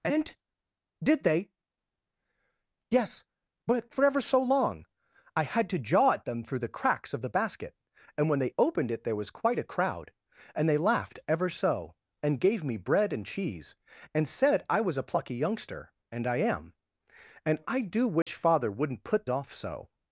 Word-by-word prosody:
"And 310 +2 0 0.7
did 310 +1 +4
they?" 175 +5 +2 1.4
"Yes, 240 -3 +1 0.4
but 235 0 0
for 275 - +2
ever 280 0 +5
so 260 0 +4
long, 265 +1 +1 0.5
I - - +3
had 230 -5 0
to 185 - 0
jaw 120 -8 +5
at - - -7
them 115 -1 -5
through 130 +3 -4
the 120 -2 -6
cracks - - 0
of - - -4
the - - -4
basket. - - -2 0.4
And 150 +1 +3
when 145 -2 +2
they 125 - -2
opened 305 - +2
it 115 - -4
there 115 - -1
was 105 -1 -4
quite 235 +1 0
a - - -9
crowd, - - -2 0.4
and 155 +1 +2
they 150 -1 +4
laughed 215 +9 +1
ever 165 +4 +2
so, 175 - -1 0.3
and 145 -3 +1
gave 195 - +3
me 125 -5 -2
bread 200 - +2
and 105 - -4
cheese, 100 - -6 0.4
and 155 -2 +2
said 280 - +3
I 215 - +3
was 180 -10 0
a 130 - -3
plucky 125 - -3
youngster, 170 - -4 0.2
and 120 +1 -5
I 125 0 +1
am, - - -1 0.7
and 155 -1 +2
I 260 - 0
do 225 +4 +1
wish 165 -4 0
Father 165 -10 +3
wouldn't 125 -2 -4
put 215 0 0
off 135 +2 -2
so. - - -8
165 Hz, 180 wpm, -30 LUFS, -, 1.4 s, ever